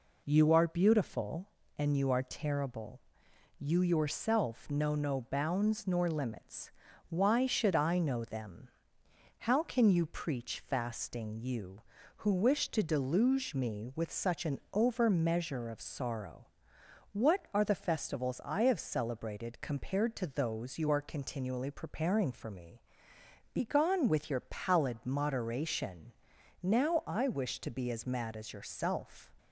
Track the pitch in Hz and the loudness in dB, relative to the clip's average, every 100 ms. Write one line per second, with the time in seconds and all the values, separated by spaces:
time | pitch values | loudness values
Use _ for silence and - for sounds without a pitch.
0 | _ _ - 151 151 165 170 170 196 226 | _ _ 2 4 6 6 4 4 4 4
1 | - - 104 147 190 _ _ - 147 143 | 2 -4 -4 -6 -8 _ _ -2 0 2
2 | 135 127 131 - 151 143 139 113 104 - | 2 2 0 -6 -2 -2 -2 -6 -10 -14
3 | _ _ _ - _ - 143 170 180 160 | _ _ _ -20 _ -8 0 2 4 2
4 | 143 - - 226 127 113 - 143 151 151 | 2 -2 0 2 0 -4 -4 0 2 0
5 | 143 135 120 139 151 185 214 214 - 175 | 0 -2 -2 -2 0 2 2 0 0 0
6 | 175 156 127 110 - - - - - - | 2 0 -2 -4 -14 -18 -16 -20 -20 -20
7 | _ 165 196 233 262 - 208 170 156 180 | _ 2 4 4 2 2 2 4 2 2
8 | 160 120 113 110 107 85 120 _ _ _ | 2 0 -4 -8 -8 -14 -18 _ _ _
9 | _ _ - _ - 269 330 - 220 175 | _ _ -20 _ 0 2 2 4 6 6
10 | 165 - - 127 - - - 127 117 113 | 2 -2 -2 -4 -4 -12 -2 -2 -2 -6
11 | - 120 110 110 123 120 92 98 - - | -8 -6 -6 -4 -4 -4 -4 -12 -20 -20
12 | - - 208 185 226 294 - - 160 151 | -20 -2 0 4 4 2 0 -2 2 0
13 | 131 175 247 269 - 139 123 104 117 143 | 2 4 4 2 0 -2 -2 -2 -6 -4
14 | 165 - 190 170 160 139 _ 208 240 233 | -4 -2 -2 -2 -2 -4 _ 0 0 2
15 | 233 175 165 170 165 131 117 113 - - | 2 4 2 0 -2 -4 -6 -8 -12 -4
16 | 123 113 92 - - _ _ - - - | -4 -2 -6 -12 -20 _ _ -20 -20 -20
17 | - 202 262 381 - 208 208 196 - 160 | -10 2 2 2 0 0 2 0 0 -2
18 | - 127 127 123 - 165 247 180 - 143 | -2 -2 -2 -4 -4 2 2 2 -2 -2
19 | 117 117 113 104 117 - - 143 - 190 | -2 -4 -6 -6 -8 -8 -4 -4 0 0
20 | 226 - 160 139 120 110 123 - 156 147 | 0 -2 -4 -2 -2 -2 -6 -2 2 0
21 | - 147 131 143 127 127 135 - 160 - | 0 -6 -6 -4 -4 -2 -4 -6 -10 -2
22 | 165 214 160 - 113 95 85 107 _ _ | 0 2 0 -2 -8 -10 -14 -20 _ _
23 | - - - - - - 247 294 330 381 | -20 -20 -20 -20 -6 -4 2 2 4 2
24 | 247 151 - 131 - - - 180 135 113 | 2 2 0 -4 -4 -8 2 4 2 -2
25 | 127 143 147 135 117 120 160 - 110 87 | -2 0 0 0 -2 -2 -4 -4 -6 -8
26 | 120 - _ - - _ 175 220 294 339 | -16 -20 _ -20 -20 _ 0 2 2 0
27 | - 170 269 143 127 - 147 123 123 117 | 0 -2 0 0 -4 -4 -6 -4 -4 -4
28 | - 127 113 110 107 101 - - 175 180 | -4 -4 -4 -8 -10 -12 -12 -4 -2 -2
29 | - - - - _ | -6 -20 -20 -20 _